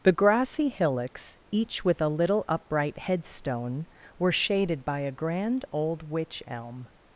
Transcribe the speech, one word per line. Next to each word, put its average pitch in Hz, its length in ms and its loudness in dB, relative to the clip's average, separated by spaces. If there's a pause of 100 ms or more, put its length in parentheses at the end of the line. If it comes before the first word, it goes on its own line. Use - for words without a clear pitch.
The 190 80 8
grassy 233 580 4
hillocks, 131 680 -2 (140)
each - 340 -2
with 175 160 4
a 156 60 2
little 170 400 2
upright 151 500 -2
headstone, 135 880 -4 (320)
were 180 140 2
shaded 170 520 0
by 143 180 -2
a 139 100 -2
grand 185 600 -2
old 156 380 -2
wych 160 380 -4
elm. 120 400 -10 (280)